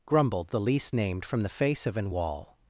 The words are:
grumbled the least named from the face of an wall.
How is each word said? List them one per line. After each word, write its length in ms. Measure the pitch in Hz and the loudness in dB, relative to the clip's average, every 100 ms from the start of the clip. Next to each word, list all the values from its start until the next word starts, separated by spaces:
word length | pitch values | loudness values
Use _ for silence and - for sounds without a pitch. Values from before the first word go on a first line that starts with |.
grumbled 440 | - 151 135 98 87 | 4 4 4 0 -2
the 100 | 113 | 0
least 360 | 104 139 - | 2 0 0
named 320 | 123 98 90 - | 0 0 -2 -2
from 180 | 120 | -2
the 60 | 101 | -2
face 360 | - 143 147 - | 0 0 0 -2
of 120 | 107 | -2
an 140 | 98 | -2
wall. 460 | 90 82 73 71 _ | -2 -2 -4 -10 _